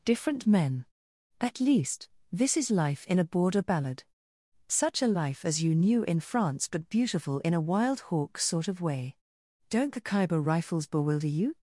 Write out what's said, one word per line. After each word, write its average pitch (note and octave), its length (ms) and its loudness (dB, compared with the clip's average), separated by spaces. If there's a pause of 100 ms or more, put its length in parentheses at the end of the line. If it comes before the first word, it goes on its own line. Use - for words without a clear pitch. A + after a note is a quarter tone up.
"Different B3 440 0
men C#3+ 380 2 (560)
at - 180 -2
least. B3+ 480 0 (240)
This A#3 240 0
is D4+ 140 -2
life D#3 380 0
in F3+ 120 2
a F3+ 40 2
Border F3+ 400 0
ballad. C#3 400 -2 (640)
Such - 340 -2
a B3+ 60 2
life D#3+ 360 0
as D#3+ 200 0
you D#3+ 120 4
knew G#3 280 4
in E3+ 160 0
France D#3+ 520 -2
but D#3+ 160 -6
beautiful F3+ 580 -2
in E3 100 2
a E3+ 60 2
wild G#3+ 400 0
hawk - 380 -4
sort E3 300 -2
of F#3 120 -6
way. C3+ 360 -4 (520)
Don't C4+ 260 0
the A#3 60 -8
Khyber F3+ 400 0
Rifles D#3+ 460 0
bewilder D3+ 420 0
you? F#3+ 260 -2 (240)